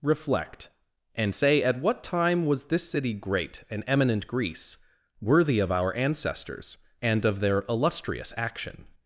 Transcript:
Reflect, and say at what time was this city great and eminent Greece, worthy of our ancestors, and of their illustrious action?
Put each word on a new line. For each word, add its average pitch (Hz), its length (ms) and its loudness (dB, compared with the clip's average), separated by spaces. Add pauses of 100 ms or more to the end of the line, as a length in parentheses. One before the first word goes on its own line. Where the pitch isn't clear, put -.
Reflect, 139 680 0 (440)
and 107 220 0
say 143 300 4
at 123 180 2
what 226 240 0
time 175 420 0
was 143 200 0
this 170 220 0
city 135 240 -2
great 98 580 -4
and 107 160 -6
eminent 127 400 2
Greece, 110 520 -4 (420)
worthy 139 380 4
of 95 140 2
our 92 220 0
ancestors, - 840 -4 (220)
and 110 240 0
of 104 140 2
their 98 300 2
illustrious 117 680 -2
action? - 500 -8 (180)